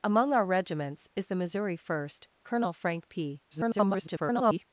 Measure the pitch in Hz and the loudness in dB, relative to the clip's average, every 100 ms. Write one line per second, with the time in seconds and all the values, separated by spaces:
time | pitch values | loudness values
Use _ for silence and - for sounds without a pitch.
0 | 208 214 269 262 190 185 185 156 143 147 | 4 4 4 2 4 2 2 -4 -4 -8
1 | - - 190 185 175 202 208 170 - 160 | -8 -8 -4 -2 -2 -2 -2 -4 -4 -4
2 | 147 - - _ - 240 214 165 175 170 | -4 -10 -14 _ -4 0 0 -2 -4 -4
3 | - - 147 143 _ 156 233 220 202 196 | -6 -6 -4 -6 _ -4 -2 2 2 2
4 | - 170 151 240 233 165 _ | -4 -2 0 4 4 2 _